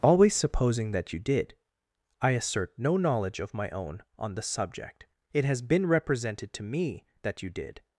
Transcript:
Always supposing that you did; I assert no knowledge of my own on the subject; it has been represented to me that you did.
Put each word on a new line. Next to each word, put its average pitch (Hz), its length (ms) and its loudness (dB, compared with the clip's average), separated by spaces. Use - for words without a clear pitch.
Always 185 320 8
supposing 120 580 2
that 90 200 -2
you 82 80 -4
did; 131 360 -2
I 131 80 4
assert 110 480 -2
no 143 180 0
knowledge 120 420 0
of 98 160 -6
my 104 160 -4
own 85 320 -8
on 107 160 -6
the 107 80 -8
subject; - 640 -8
it 143 100 2
has 135 160 0
been 156 260 2
represented 120 680 0
to 107 100 -10
me 127 400 -4
that - 200 -4
you 95 80 -8
did. - 320 -10